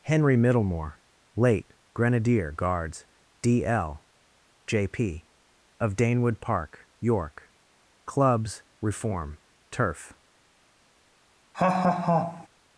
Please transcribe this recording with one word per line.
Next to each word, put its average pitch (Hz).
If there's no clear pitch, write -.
"Henry 147
Middlemore, 104
late 113
Grenadier 117
Guards, 82
D 120
L, 85
J 104
P, 90
of 107
Danewood 120
Park, -
York; 101
Clubs, 120
Reform, 92
Turf." -